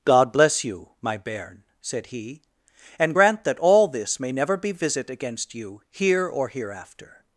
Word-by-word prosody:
'God 125 -1 +6
bless 155 +3 +4
you, 120 - -10
my 110 -1 -4
bairn,' 105 0 -11 0.2
said - - -7
he, 125 +5 -12 0.6
'and 160 0 +1
grant 210 +4 +5
that - - -2
all 200 +5 +6
this 105 - -4
may 130 -1 -5
never 145 +9 0
be 205 +1 -5
visit 150 -8 -3
against 125 -3 -8
you, 105 -3 -13
here 185 -2 +1
or 135 -7 -4
hereafter!' 110 -7 -13
135 Hz, 170 wpm, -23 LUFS, 115-180 Hz, 0.6 s, God